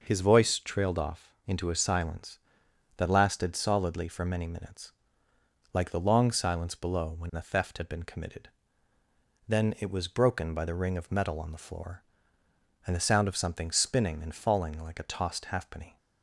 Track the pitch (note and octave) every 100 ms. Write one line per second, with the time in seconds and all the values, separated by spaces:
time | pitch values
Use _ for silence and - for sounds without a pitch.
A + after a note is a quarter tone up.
0 | - G2+ F#2+ A#2 A2+ - - - G2 E2
1 | D#2 D#2+ - _ - F2+ F2 E2 - F2+
2 | E2 E2 - - _ _ _ _ _ -
3 | F2 G2 G2+ - F2+ - - G2+ F2+ D#2+
4 | E2+ - F2 F2+ E2 E2 - - - _
5 | _ _ _ _ _ _ _ F#2 F2 F2
6 | F#2+ A2+ B2 - F#2 E2+ E2+ - F2 F2+
7 | D#2+ D#2+ E2+ E2 - G2 F2+ - E2 E2
8 | E2+ - D#2 - - _ _ _ _ _
9 | _ _ _ _ - G#2+ A2 - G2+ F#2+
10 | F2 - B2 A#2+ E2 D#2+ E2 F2 F#2 F#2
11 | - G2+ F2+ D#2 D#2+ D#2+ - E2+ E2+ F2+
12 | _ _ _ _ _ _ _ _ - F2
13 | - G#2+ G2+ - F2 - E2 - - C3
14 | G2 D#2 D#2+ - - G#2 E2 D#2 D#2+ -
15 | - - E2+ - - F#2 - D#2 D#2 _
16 | _ _